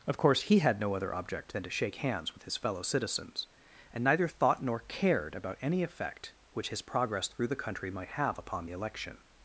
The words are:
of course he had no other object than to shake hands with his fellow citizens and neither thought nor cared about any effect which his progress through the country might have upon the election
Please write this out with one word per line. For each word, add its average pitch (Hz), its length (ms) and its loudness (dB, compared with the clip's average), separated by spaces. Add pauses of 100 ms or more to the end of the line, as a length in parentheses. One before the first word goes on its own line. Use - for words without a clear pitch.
of 147 100 -2
course 139 260 6
he 208 160 8
had 123 200 4
no 101 160 2
other 95 200 -2
object 90 400 -6
than 98 100 -4
to - 60 -8
shake - 260 -2
hands 101 380 -2
with - 100 -20
his - 140 -6
fellow 98 240 -2
citizens - 680 -4 (440)
and 117 120 -2
neither 160 240 4
thought 143 360 4
nor 117 180 0
cared 110 540 0
about 92 280 -6
any 175 220 0
effect - 500 -8 (180)
which - 180 -4
his - 120 -4
progress 107 460 0
through 117 200 -2
the 131 80 -2
country 98 340 -6
might 92 200 -8
have 143 280 -2
upon 85 280 -6
the 85 80 -10
election 95 480 -8 (240)